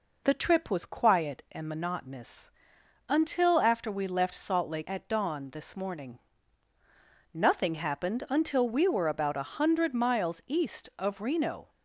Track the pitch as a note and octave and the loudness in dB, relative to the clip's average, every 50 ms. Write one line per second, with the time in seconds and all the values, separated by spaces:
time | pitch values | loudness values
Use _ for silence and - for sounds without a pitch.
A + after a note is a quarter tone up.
0 | _ _ _ _ _ - C4+ - - - E4+ E4 - - G3+ E3+ - - - - | _ _ _ _ _ 0 2 2 4 4 4 2 4 0 -2 -2 -2 -6 -6 4
1 | - A3+ G3 F3 D#3+ D3 C3+ - - _ - E3+ D#3 D#3 D#3 D#3 E3+ F3 F3+ - | 6 6 6 6 2 -2 -6 -8 -14 _ -10 -8 -6 -6 -4 -4 -4 -4 -4 -6
2 | - C3 C3+ B2+ A#2 - - - - - _ _ _ _ _ _ _ _ _ _ | -8 -10 -12 -12 -12 -12 -14 -16 -16 -20 _ _ _ _ _ _ _ _ _ _
3 | _ - C4+ D#4 D#4+ - - - F4 F4 F4 E4 G3 A3+ A#3 - - A3+ G3 G3 | _ 0 2 2 2 2 2 4 4 6 6 6 4 4 2 2 -4 -6 -4 -4
4 | G3 F#3 F3+ F#3 F3+ F3+ - - - - F#3+ F3+ D#3 C#3 D#3 D#3 D#3 - G3 F#3 | -4 -2 2 2 0 0 0 -10 -4 0 0 0 0 0 -4 -6 -4 -6 -8 -8
5 | _ _ A3 A3 G3+ F3 D#3 C#3+ C#3 C3+ - D#3 D3 - - F#3+ F#3+ F#3+ F3+ D3+ | _ _ -2 -2 0 -2 -4 -4 -8 -8 -10 -12 -12 -10 -8 -6 -6 -6 -6 -8
6 | C#3 B2+ A#2+ - _ _ _ _ _ _ _ _ _ _ _ _ _ _ _ _ | -10 -12 -14 -18 _ _ _ _ _ _ _ _ _ _ _ _ _ _ _ _
7 | _ _ _ _ _ _ - D#3+ F#3 B3+ G#4 - G3 E3+ E3 D3+ E3+ D#3 C#3+ - | _ _ _ _ _ _ -4 2 2 2 2 2 -2 -2 -2 -2 -4 -4 -4 -2
8 | - F3+ G#3+ B3+ C4+ - C4+ D4+ D#4 - - C4 B3 A#3 G#3+ C4+ E4+ G4 D4 G3 | -2 -2 -2 -4 -4 0 0 0 0 2 2 0 0 2 2 2 2 2 2 2
9 | E3+ D#3 D3+ - D3+ D3 D3 C#3+ C#3 - - - D4 D#4+ E4 D#4+ E4 D#4 B3 A#3 | 0 0 0 0 -2 -2 -2 -4 -6 -8 -4 0 2 2 4 2 2 0 0 0
10 | A#3+ B3 B3 A3+ F#3 E3 F3 - _ - C4+ F4 E4 G#3+ - - - - _ - | 0 2 2 0 0 -2 -4 -6 _ -4 -2 0 0 -2 -4 -10 -14 -14 _ -4
11 | F#3 G3+ G3+ - G3+ B3 D#4 E4+ C4+ D#3 G#2+ E2 - _ _ _ | -4 -4 -4 -2 -4 -2 0 0 0 -2 -2 -6 -14 _ _ _